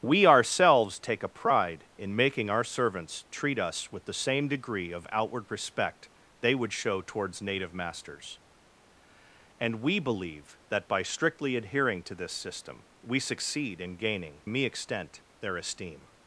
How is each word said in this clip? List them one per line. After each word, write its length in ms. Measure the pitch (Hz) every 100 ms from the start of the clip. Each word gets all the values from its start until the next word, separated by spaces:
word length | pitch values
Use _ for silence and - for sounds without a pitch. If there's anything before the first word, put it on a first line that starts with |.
We 220 | 117 185
ourselves 720 | 185 135 117 - 180 135 104 -
take 240 | - 107
a 60 | -
pride 580 | - - 127 90 80 -
in 200 | - 101
making 340 | 104 135 135 104
our 140 | 107
servants 640 | 123 - 120 92 80 - -
treat 300 | - 143 127
us 320 | 87 - -
with 140 | 110
the 100 | -
same 320 | - - 135 143
degree 440 | 139 127 104 87
of 140 | 87 82
outward 400 | 110 110 120 104
respect 580 | 104 - - 92 - - - - -
they 140 | 120
would 180 | 135 113
show 300 | - 117 95
towards 360 | 92 107 98 87
native 320 | 101 98 90
masters, 680 | 90 85 - - 71 - - - - - - - - - - - - - -
and 240 | 117 113
we 160 | 131 202
believe 580 | 135 104 90 76 73 - _
that 180 | 104 -
by 160 | 98
strictly 520 | 92 - 160 - 143
adhering 460 | 123 107 139 131 92
to 100 | -
this 180 | 90 87
system 520 | - 117 - - 60 - -
we 160 | 117 131
succeed 600 | - 123 - 147 135 85
in 160 | 90
gaining, 460 | 87 110 104 82 71 -
me 160 | 123 127
extent, 560 | - - 107 85 - - -
their 160 | 104 90
esteem. 540 | - - 90 71 - -